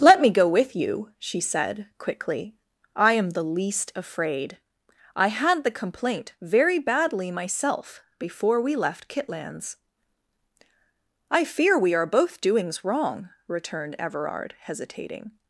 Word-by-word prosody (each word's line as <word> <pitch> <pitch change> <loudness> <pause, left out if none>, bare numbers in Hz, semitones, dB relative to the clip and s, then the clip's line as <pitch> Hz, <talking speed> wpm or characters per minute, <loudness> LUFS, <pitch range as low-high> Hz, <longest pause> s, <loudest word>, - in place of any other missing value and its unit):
"Let 365 +5 +12
me 255 -7 +6
go 190 -3 +6
with 255 +9 +3
you," 210 +1 -3
she 180 - -4
said, 175 +4 -1
quickly; - - -5 0.4
"I 220 +2 +7
am 215 -5 +1
the 170 0 -3
least 185 +5 -2
afraid. 160 -6 -4 0.6
I 190 +1 +4
had 305 - +2
the - - +3
complaint 230 +3 -5
very 225 - +4
badly 230 - 0
myself 185 +11 -3 0.2
before 220 +7 0
we 285 +4 -1
left - - -3
Kitlands." 285 0 -7 1.5
"I 325 -1 +4
fear 360 +7 +4
we 175 -2 +3
are 165 0 +3
both 340 - +1
doings 190 -5 +1
wrong," 200 -3 -2 0.2
returned 160 -3 -6
Everard, 155 -3 -6
hesitating. 235 -5 -10
210 Hz, 130 wpm, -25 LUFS, 175-280 Hz, 1.5 s, Let